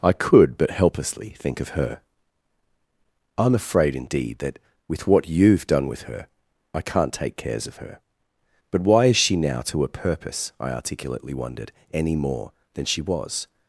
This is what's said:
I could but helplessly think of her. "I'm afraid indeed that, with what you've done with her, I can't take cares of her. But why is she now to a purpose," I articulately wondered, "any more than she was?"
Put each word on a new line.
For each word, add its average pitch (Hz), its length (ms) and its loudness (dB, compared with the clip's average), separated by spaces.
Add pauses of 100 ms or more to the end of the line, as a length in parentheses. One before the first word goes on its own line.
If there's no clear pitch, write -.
I 90 100 6
could 82 440 6
but 80 140 0
helplessly - 580 -2
think - 300 -8
of 73 100 -8
her. 64 320 -6 (1400)
"I'm 127 160 4
afraid 78 420 2
indeed 64 440 -6
that, 69 200 -6 (300)
with - 180 -6
what 95 220 4
you've 90 380 6
done 69 220 0
with 60 140 -10
her, - 260 -12 (460)
I 85 80 -4
can't 78 300 -2
take - 240 -8
cares 57 300 -8
of - 120 -16
her. - 220 -16 (720)
But 90 120 -2
why 110 240 6
is 120 100 6
she - 200 2
now 71 260 0
to 76 220 -2
a - 40 -2
purpose," - 680 -6
I 65 120 -8
articulately 64 640 -8
wondered, 62 380 -10 (200)
"any 80 240 -2
more 65 360 -4 (220)
than 69 120 -8
she - 160 -4
was?" - 460 -6 (200)